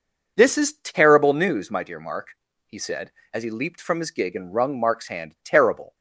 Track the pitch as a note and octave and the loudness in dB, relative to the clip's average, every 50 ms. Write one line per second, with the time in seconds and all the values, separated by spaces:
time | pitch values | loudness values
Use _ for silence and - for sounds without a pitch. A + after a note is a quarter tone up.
0 | _ _ _ _ _ _ _ F#3 A3+ C4+ - D4 D4 C#4 - _ _ - - - | _ _ _ _ _ _ _ 4 4 6 6 -2 -4 -4 -6 _ _ -8 0 4
1 | D#3 D3+ D3 D3 C#3+ C#3+ C#3 D3 F3+ G3+ D3 G2+ F2 - G#2+ F#2 F2 - E2+ D#2 | 6 6 8 6 6 4 2 2 -2 -2 -2 -4 -6 -6 -8 -8 -8 -8 -14 -14
2 | D#2+ D#2+ D2+ F#2+ - - - _ _ _ _ _ _ _ - G2 - - E2 C#2 | -12 -10 -10 -10 -12 -14 -20 _ _ _ _ _ _ _ -16 -14 -10 -10 -8 -10
3 | F#2+ - _ _ _ _ - A2+ A2+ A#2 A2 A2+ C3+ F3+ _ - - - E3+ E3+ | -10 -14 _ _ _ _ -10 -8 -8 -8 -8 -8 -10 -10 _ -14 -8 -8 -6 -6
4 | E3 D#3 _ - G2 F2+ F#2 G2+ F#2 F2 F#2 A#2 B2 C#3+ C#3+ B2 A2+ A2+ A2+ - | -6 -8 _ -6 -6 -6 -6 -10 -12 -6 -2 -2 -2 -2 -2 -2 -2 -2 -2 -4
5 | - - G2+ F2 E2 D#2 _ _ _ - - D#3 C3 G#2 F2+ - - - _ _ | -8 -12 -12 -12 -12 -14 _ _ _ 2 4 4 4 4 0 -4 -12 -20 _ _